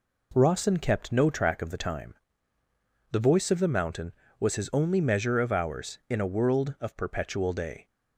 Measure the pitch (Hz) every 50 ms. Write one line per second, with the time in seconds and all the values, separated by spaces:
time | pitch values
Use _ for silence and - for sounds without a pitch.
0 | _ _ _ _ _ _ - 127 127 156 180 - - 208 190 165 - - 110 -
1 | - - 117 123 143 156 - - 98 82 82 - - 85 90 87 - 92 80 71
2 | 55 57 - _ _ _ _ _ _ _ _ _ _ _ _ _ _ _ _ _
3 | _ _ - 107 110 127 160 185 - - 185 170 185 175 127 95 87 80 - -
4 | 85 85 - _ _ _ _ _ - 107 - - 101 - - 143 156 170 185 190
5 | 165 131 104 101 104 120 123 120 120 120 107 90 85 80 71 64 - - - _
6 | _ _ 123 110 101 92 92 107 120 127 127 135 139 139 135 _ - 107 _ -
7 | 92 87 - - - - - 101 92 92 90 90 85 78 62 - _ _ _ _
8 | _ _ _